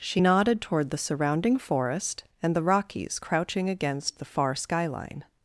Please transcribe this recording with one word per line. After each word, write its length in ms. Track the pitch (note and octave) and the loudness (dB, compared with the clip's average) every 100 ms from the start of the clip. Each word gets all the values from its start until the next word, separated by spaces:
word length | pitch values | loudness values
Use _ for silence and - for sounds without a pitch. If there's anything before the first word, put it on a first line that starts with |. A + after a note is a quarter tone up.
She 200 | - F#3 | -2 4
nodded 420 | F#3 F#3 G#3+ A3+ | 6 6 4 0
toward 300 | - D#3+ C#3 | 0 0 0
the 80 | D3 | -2
surrounding 580 | - C#3+ D3 D#3 A#3 C4 | -4 0 2 2 2 0
forest, 640 | - C#3 B2 D#3+ - - _ _ | 0 0 0 -2 -6 -10 _ _
and 120 | E3 | 0
the 60 | E3 | 0
Rockies 580 | E3 G3 G3+ - F2+ - | 2 2 0 -8 -8 -8
crouching 520 | - E3 F3 G3 F#3 | -2 -2 0 -2 -2
against 500 | F#3 D3 C#3 - - | -2 -2 -2 -6 -10
the 60 | C#3+ | -6
far 280 | - C3+ | 0 0
skyline. 720 | C3+ - E3+ E3+ C3 - C#3+ - _ | -2 -2 -2 -2 -4 -10 -14 -16 _